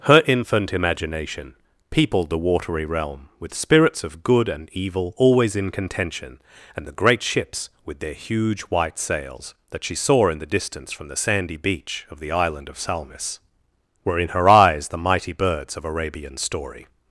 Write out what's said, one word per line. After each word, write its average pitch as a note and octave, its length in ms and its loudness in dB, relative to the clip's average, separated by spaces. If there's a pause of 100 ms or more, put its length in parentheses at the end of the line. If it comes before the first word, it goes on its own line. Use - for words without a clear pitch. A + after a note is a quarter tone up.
Her D3+ 200 8
infant A2+ 480 0
imagination D#2+ 800 -4 (380)
peopled G2 400 0
the E2 60 -2
watery E2+ 480 0
realm D2+ 440 -6 (100)
with E2 140 -12
spirits - 500 4
of E2 200 -12
good A#2+ 260 4
and D#2 240 -8
evil F#2 420 -4
always B2 400 4
in G2 140 -2
contention, E2+ 680 -6 (360)
and G2 120 -10
the E2+ 40 -14
great A2+ 300 2
ships, - 480 -4 (160)
with D2 140 -10
their D2+ 160 -8
huge A2 460 -2
white E2 360 -2
sails, C2+ 560 -6 (160)
that - 140 -10
she - 100 -8
saw A2+ 360 4
in D#2 100 -2
the D2+ 80 -12
distance - 440 -6
from - 160 -14
the C#2+ 80 -14
sandy F2+ 420 -2
beach - 520 -6
of D2+ 100 -18
the D2+ 120 -8
Island D#2+ 360 0
of D2 120 -16
Salmis, - 600 -8 (640)
were F2 160 0
in F2 100 0
her F2+ 200 4
eyes F2+ 380 8
the E2+ 100 -10
mighty F2+ 360 0
birds D#2+ 440 -2
of D#2 80 -12
Arabian D#2 500 -8
story. C2 520 -8 (240)